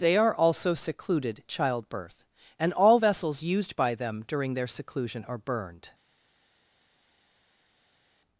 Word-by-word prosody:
They 170 +3 +5
are 220 +1 +5
also 165 +2 +3
secluded 155 - -3
childbirth, 115 - -4 0.3
and 165 +3 0
all 215 +5 +8
vessels 185 - +1
used 185 +3 -1
by 120 - +1
them 115 -3 -6
during 140 -2 -3
their 125 -1 -3
seclusion 120 -2 -7
are 125 - -7
burned. 105 -7 -7
135 Hz, 115 wpm, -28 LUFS, 120-170 Hz, 0.3 s, all